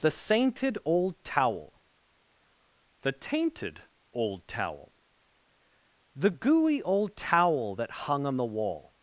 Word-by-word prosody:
The 155 Hz, -, +5 dB
sainted 250 Hz, -, +1 dB
old 175 Hz, +3 st, +1 dB
towel, -, -, 0 dB, 1.3 s
the 135 Hz, -, +2 dB
tainted 300 Hz, -, -3 dB, 0.3 s
old 105 Hz, -7 st, -4 dB
towel, -, -, -6 dB, 1.2 s
The 195 Hz, +9 st, +3 dB
gooey 300 Hz, -, +3 dB
old 200 Hz, +2 st, 0 dB
towel 155 Hz, -, +3 dB
that 115 Hz, -, -6 dB
hung 140 Hz, -1 st, 0 dB
on 135 Hz, -2 st, -1 dB
the 120 Hz, -3 st, -2 dB
wall. 110 Hz, -1 st, -4 dB
170 Hz, 115 wpm, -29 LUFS, -, 1.3 s, The